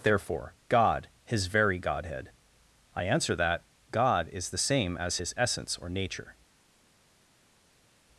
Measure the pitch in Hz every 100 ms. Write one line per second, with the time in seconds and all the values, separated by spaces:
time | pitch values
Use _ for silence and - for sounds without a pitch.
0 | 110 101 - 80 - - _ 120 104 71
1 | - _ - 113 90 107 107 90 85 73
2 | 76 67 - - _ _ _ _ _ -
3 | 90 139 - 87 85 85 _ _ _ 110
4 | 127 95 82 95 - 92 - 139 92 85
5 | 87 - 87 - 120 - 58 - 87 92
6 | 95 - - - _ _ _ _ _ _
7 | _ _ _ _ _ _ _ _ _ _
8 | _